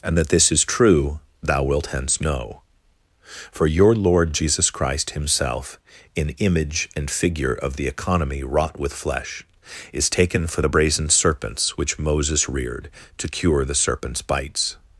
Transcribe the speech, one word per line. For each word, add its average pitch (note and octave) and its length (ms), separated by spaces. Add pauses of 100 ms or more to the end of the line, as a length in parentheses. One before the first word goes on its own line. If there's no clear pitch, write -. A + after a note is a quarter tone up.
And E2 140
that D#2+ 120
this E2+ 220
is D#2+ 120
true, D2+ 560 (220)
thou C#2 220
wilt C#2 240
hence C2 320
know. C2 420 (880)
For E2 160
your G2 280
Lord F2 380
Jesus - 360
Christ C#2 420
Himself, C2+ 680 (360)
in D2+ 140 (100)
image D#2+ 560
and C#2+ 140
figure D#2 440
of C2 220
the C#2 120
economy C#2 560
wrought D2+ 360
with C#2 140
flesh - 520 (480)
is D2 160
taken F2 380
for - 140
the D2+ 100
brazen D#2 420
serpents - 680
which C#2+ 200
Moses D2+ 500
reared A#1+ 420 (280)
to E2+ 100
cure D2 380
the C#2 80
serpents' - 480
bites. - 560 (220)